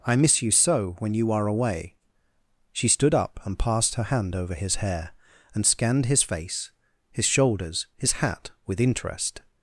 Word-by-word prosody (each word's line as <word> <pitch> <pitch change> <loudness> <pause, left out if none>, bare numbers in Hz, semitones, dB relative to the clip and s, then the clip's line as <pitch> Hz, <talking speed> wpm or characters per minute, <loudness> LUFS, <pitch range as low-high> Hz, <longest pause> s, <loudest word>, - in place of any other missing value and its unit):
I 120 - +1
miss 145 +3 +5
you 115 - -2
so 105 - +4
when 105 +1 -5
you 115 0 0
are 105 -1 0
away!" 105 -6 -3 0.8
She - - -1
stood 140 +7 +4
up 160 - -1
and 95 -1 -8
passed 115 -1 +1
her 115 -3 -5
hand 105 -9 -2
over 90 -1 -6
his 95 0 -1
hair, 90 -4 -6 0.4
and 105 - -3
scanned 125 +5 +3
his 140 -3 +5
face, 90 0 -7 0.4
his - - -1
shoulders, 100 -10 +1
his - - +2
hat, - - -4
with 95 +3 -6
interest. 120 -1 -2
110 Hz, 175 wpm, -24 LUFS, 95-125 Hz, 0.8 s, miss